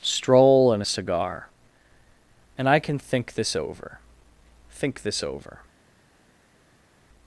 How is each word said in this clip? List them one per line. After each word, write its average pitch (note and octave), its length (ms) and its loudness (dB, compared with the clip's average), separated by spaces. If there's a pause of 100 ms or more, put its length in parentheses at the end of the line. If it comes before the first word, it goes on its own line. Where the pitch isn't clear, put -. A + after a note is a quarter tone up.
stroll C3 680 4
and G#2 100 0
a G2+ 60 -4
cigar, F2+ 640 -4 (1080)
and C3 100 -2
I D3 120 4
can C#3+ 200 -6
think - 360 -4
this A2 200 -4
over. - 440 -10 (760)
Think C#3 240 -6
this B2+ 200 -6
over. C#2 380 -12 (1700)